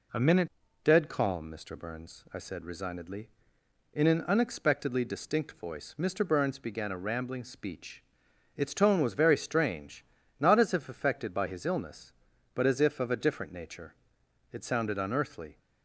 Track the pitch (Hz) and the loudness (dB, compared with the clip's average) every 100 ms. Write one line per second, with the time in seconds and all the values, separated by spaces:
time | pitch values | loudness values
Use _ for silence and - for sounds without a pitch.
0 | _ 113 135 185 175 _ _ _ - 160 | _ 2 4 4 2 _ _ _ 6 6
1 | 151 - 107 87 80 78 - 80 82 80 | 4 0 0 0 -6 -12 -12 -12 -10 -10
2 | 82 - _ 87 - 90 82 87 95 87 | -14 -18 _ -12 -8 -10 -8 -8 -8 -8
3 | 85 101 113 _ _ _ _ _ _ 147 | -8 -10 -12 _ _ _ _ _ _ 2
4 | 156 165 - 208 151 - 156 143 135 123 | 2 2 2 2 2 0 0 0 0 0
5 | 123 95 - 156 156 - 85 76 - - | -2 -6 -2 -4 -4 -10 -8 -8 -10 -4
6 | 180 - 180 151 139 131 117 107 104 92 | -4 -2 2 2 2 -2 -8 -6 -4 -4
7 | 98 120 123 131 120 - 101 80 - - | -2 -2 -4 -8 -10 -10 -10 -8 -14 -18
8 | _ _ _ _ _ - 143 - 208 196 | _ _ _ _ _ -4 -4 4 4 6
9 | 127 101 160 147 - 160 143 80 71 - | 2 4 4 4 2 0 0 -2 -10 -20
10 | _ _ _ _ 151 214 220 170 135 120 | _ _ _ _ 4 6 4 0 -4 -2
11 | 143 - 107 92 92 90 165 180 80 - | -2 -2 -4 -2 -2 -2 -2 -2 -4 -14
12 | - _ _ _ _ - 131 131 147 - | -20 _ _ _ _ 0 0 4 2 2
13 | 120 120 151 - 80 87 80 - 80 _ | -4 0 0 -2 -10 -10 -12 -14 -16 _
14 | _ _ _ _ _ 117 - 123 110 101 | _ _ _ _ _ -12 -4 -2 0 -2
15 | 98 131 147 - 78 - _ _ | -2 -2 -4 -8 -16 -16 _ _